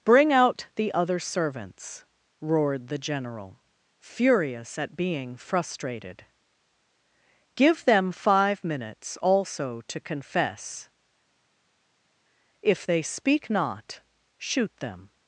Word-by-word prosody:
"Bring 275 +6 +8
out 250 -1 +4
the 215 -1 -2
other 175 +1 0
servants," 145 - -6 0.3
roared 150 -5 0
the 145 - -5
general, 120 -9 -7 0.4
furious 155 - 0
at 145 - -6
being 150 -9 -4
frustrated. 125 - -6 1.3
"Give 320 +5 +5
them 195 -6 +5
five 200 +2 +3
minutes, 130 - -7
also, 180 -10 0
to 115 +8 -9
confess; 155 -7 -4 1.7
if 200 -3 +1
they 170 -2 +1
speak 275 - 0
not, 205 -3 -3 0.4
shoot 230 -9 -2
them." 100 - -11
160 Hz, 100 wpm, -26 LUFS, 130-200 Hz, 1.7 s, Bring